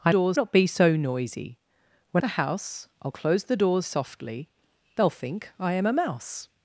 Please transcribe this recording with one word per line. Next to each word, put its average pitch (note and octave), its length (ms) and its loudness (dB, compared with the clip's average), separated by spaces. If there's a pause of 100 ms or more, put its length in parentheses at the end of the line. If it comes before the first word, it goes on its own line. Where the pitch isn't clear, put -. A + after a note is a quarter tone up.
I E3+ 100 4
doors F3+ 300 4
not B3 160 0
be F#3+ 160 6
so E3 280 4
noisy B2+ 640 -4 (520)
When F3 120 2
the A#3+ 160 -4
house, D#3 520 -6 (140)
I'll C#3+ 80 -4
close F3+ 340 0
the B3+ 120 -2
doors F#3 300 2
softly C3 680 -8 (480)
They'll F#3+ 140 4
think D3 400 -8 (100)
I F3+ 140 0
am F#3+ 120 0
a A3+ 60 2
mouse. C4+ 560 -4 (160)